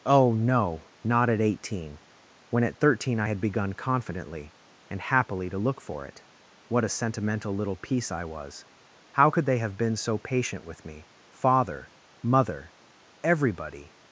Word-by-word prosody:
Oh, 135 Hz, -3 st, +7 dB
no, 110 Hz, -7 st, +1 dB
not 120 Hz, +2 st, +4 dB
at 110 Hz, -2 st, +2 dB
eighteen, 95 Hz, -7 st, -2 dB, 0.5 s
when 120 Hz, 0 st, +2 dB
at 115 Hz, -, -2 dB
thirteen 130 Hz, -5 st, +3 dB
I 105 Hz, 0 st, 0 dB
had 105 Hz, -3 st, -3 dB
begun 100 Hz, -1 st, -1 dB
confidently 90 Hz, -, -5 dB, 0.4 s
and 100 Hz, -2 st, -7 dB
happily 100 Hz, -9 st, +1 dB
to 95 Hz, -, -5 dB
look 135 Hz, +7 st, -1 dB
for 70 Hz, -2 st, -10 dB
it! -, -, -19 dB, 0.4 s
What 120 Hz, 0 st, +2 dB
a -, -, +1 dB
sentimental 110 Hz, -2 st, -2 dB
little 100 Hz, -1 st, -3 dB
piece 125 Hz, +7 st, -3 dB
I 85 Hz, +1 st, -5 dB
was! 75 Hz, -3 st, -11 dB, 0.5 s
How 140 Hz, +2 st, +7 dB
could 160 Hz, 0 st, +2 dB
they 130 Hz, -2 st, +3 dB
have 110 Hz, -4 st, -3 dB
been 115 Hz, +1 st, 0 dB
so 110 Hz, 0 st, -1 dB
patient 125 Hz, +2 st, -3 dB
with -, -, -15 dB
me 75 Hz, -1 st, -15 dB, 0.2 s
Father, 130 Hz, -1 st, +1 dB, 0.3 s
Mother, 130 Hz, +2 st, +1 dB, 0.5 s
everybody! 130 Hz, -, 0 dB
110 Hz, 155 wpm, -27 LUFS, 95-125 Hz, 0.5 s, Oh